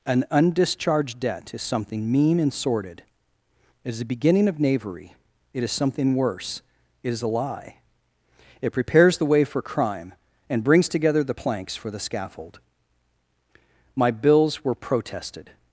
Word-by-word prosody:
An 130 -1 +1
undischarged 160 -4 +2
debt 125 -2 -5
is - - -9
something 110 -1 -4
mean 150 +6 +4
and 145 -4 +1
sordid; 105 -11 -4 0.8
it - - -8
is 115 -1 -7
the 120 - -5
beginning 160 - +3
of 180 -7 -3
knavery; 130 - -2 0.4
it 125 - -4
is 115 - -3
something 135 -1 0
worse, 130 -1 -3 0.4
it - - -4
is 120 -1 -4
a 120 - -3
lie; 115 +1 -5 0.9
it - - -2
prepares 165 +7 +5
the 160 - 0
way 150 0 +5
for 140 - -4
crime, 90 +3 -4 0.4
and 115 - -1
brings 160 +7 +5
together 155 -2 +2
the 125 -3 -5
planks 105 -5 -5
for 110 - -9
the 105 - -10
scaffold. - - -8 1.4
My 120 -2 +3
bills 150 +6 +3
were 130 -4 -1
protested. - - -6
135 Hz, 155 wpm, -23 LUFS, 115-155 Hz, 1.4 s, prepares